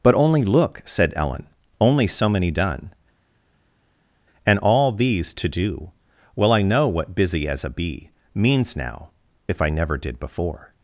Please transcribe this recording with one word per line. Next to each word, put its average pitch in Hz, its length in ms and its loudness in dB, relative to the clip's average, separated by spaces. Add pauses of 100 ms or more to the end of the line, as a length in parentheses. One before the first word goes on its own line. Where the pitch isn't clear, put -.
"But 123 120 6
only 151 280 2
look," 117 420 0
said 85 300 0
Ellen 71 320 -4 (320)
"only 123 280 4
so 107 220 0
many 92 220 0
done, 85 420 -4 (1500)
and 104 140 4
all 127 320 4
these 104 440 -2
to - 140 -4
do! 87 420 -4 (440)
Well, 104 160 2
I 110 100 4
know 117 280 2
what 82 260 -4
'busy 87 320 0
as 71 160 -4
a 69 60 -6
bee' 82 420 -8 (220)
means 123 420 0
now, 60 360 -10 (360)
if - 140 -4
I 78 80 2
never 78 280 -2
did 65 220 -8
before." - 540 -8 (100)